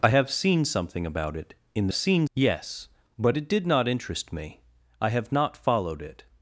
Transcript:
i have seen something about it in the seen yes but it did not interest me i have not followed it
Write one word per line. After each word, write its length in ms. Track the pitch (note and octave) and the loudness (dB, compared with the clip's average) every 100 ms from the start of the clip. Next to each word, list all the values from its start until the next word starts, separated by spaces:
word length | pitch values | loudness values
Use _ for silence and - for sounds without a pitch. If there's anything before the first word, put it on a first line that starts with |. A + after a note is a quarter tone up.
i 60 | A2+ | 6
have 240 | C3+ C3 | 4 2
seen 340 | - F#3+ E3+ | 0 2 2
something 400 | C#3+ G2 E2+ F2 | 2 -2 -2 -4
about 300 | E2+ D#2+ D#2 | -4 -4 -4
it 200 | D#2+ - - _ | -6 -12 -20 _
in 120 | A2 G2 | -2 0
the 60 | |
seen 340 | - F#3+ F#3 D3+ | 0 0 2 2
yes 540 | - C3 E2 - - - _ _ - | 2 0 0 -8 -14 -16 _ _ 0
but 200 | A#2 C3+ | 0 0
it 120 | D3 | 0
did 160 | G#3+ | -2
not 220 | F3 C#3+ A#2+ | 2 0 2
interest 440 | B2 - E2+ - | -2 -4 -8 -8
me 300 | D#2+ D#2 - _ _ _ _ | -10 -10 -16 _ _ _ _
i 80 | A2 | -2
have 220 | A#2+ A2+ | -2 -2
not 260 | C#3+ D3 - | -2 -2 -2
followed 440 | - A#2 F2+ D#2 | 0 0 0 -6
it 240 | D2 - - _ | -10 -14 -20 _